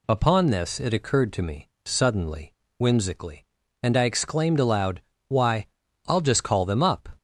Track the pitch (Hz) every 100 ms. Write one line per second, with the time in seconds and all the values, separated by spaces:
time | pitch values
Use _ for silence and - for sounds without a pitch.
0 | - 110 151 185 170 95 87 - 127 110
1 | - 139 117 - 85 76 - _ - -
2 | 131 104 80 78 76 _ _ _ 123 120
3 | 92 82 87 - _ _ _ _ 120 123
4 | 123 - - 156 160 156 123 104 95 87
5 | _ _ _ 135 120 113 - _ _ _
6 | - 175 147 113 - 101 92 104 175 -
7 | - -